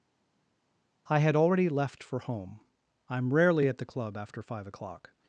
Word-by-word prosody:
"I 150 -1 +3
had 155 0 +4
already 180 +3 +4
left 140 -3 -3
for 130 - -7
home. 105 -5 -9 0.5
I'm 125 +1 -3
rarely 160 -3 +5
at 130 - -5
the 125 - -7
club 110 -4 -8
after 105 +2 -11
five 110 -2 -11
o'clock. 100 - -15
130 Hz, 160 wpm, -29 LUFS, 110-155 Hz, 0.5 s, rarely